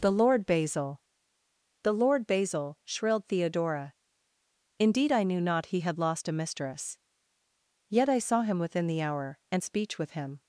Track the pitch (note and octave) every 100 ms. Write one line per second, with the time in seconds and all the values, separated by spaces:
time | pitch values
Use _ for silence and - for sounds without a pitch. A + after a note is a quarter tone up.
0 | G3 G3+ A#3 B3+ F#3+ E3 D#3 D#3 C#3 C#3
1 | _ _ _ _ _ _ _ _ G#3 G#3+
2 | B3 C#4 A3 F#3+ G3 D#3+ C#3+ D3 - -
3 | A3 A3 - F#3 E3+ E3+ E3 D3 C#3 _
4 | _ _ _ _ _ _ _ _ G#3+ A3+
5 | D4 B3 F#3+ F3+ F3 E3 - F3+ E3+ D#3+
6 | E3 E3 - D#3 D#3+ - C3+ - - -
7 | _ _ _ _ _ _ _ _ _ G#3+
8 | C4+ B3+ - A#3 A3 F3+ E3+ F3+ E3+ D#3+
9 | D3+ D3 C3+ C3+ _ F#3 - G#3 G#3+ -
10 | D#3 D#3+ C#3 C#3